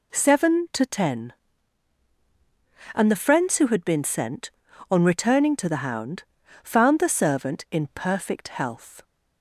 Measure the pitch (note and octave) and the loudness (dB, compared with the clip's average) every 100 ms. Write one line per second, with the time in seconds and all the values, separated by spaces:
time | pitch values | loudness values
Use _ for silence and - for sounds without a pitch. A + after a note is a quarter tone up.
0 | _ - C#4 C#4+ E4 E4+ E4+ - C4 - | _ -2 2 4 4 2 0 -4 -4 0
1 | E3 A#2+ A#2 _ _ _ _ _ _ _ | -2 -2 -10 _ _ _ _ _ _ _
2 | _ _ _ _ _ _ _ _ - - | _ _ _ _ _ _ _ _ -10 0
3 | G#3+ G#3 - D#4 F#4 - C#4 G#3+ F3 D#3 | 2 2 4 4 4 0 2 0 0 -2
4 | C#3 - A#2 C#3+ - _ _ - - F3+ | -2 -4 -4 -8 -14 _ _ -20 0 2
5 | F3 E3+ A#3 C4+ D4 C#4+ F3 D3 C3+ A2+ | 4 2 2 2 2 0 -4 -4 -4 -6
6 | A2+ F#3 - _ _ - - A#3 B3 D#4 | -8 -12 -14 _ _ -20 -2 2 4 4
7 | F4 - E3 C#3 C3 E3 - E3 D3 - | 0 0 0 0 -4 -8 -6 -4 -4 -6
8 | F#3 F#3+ - - - - C3 A2 - - | -6 -4 -6 -10 -10 -6 -6 -6 -18 -20
9 | _ _ _ _ | _ _ _ _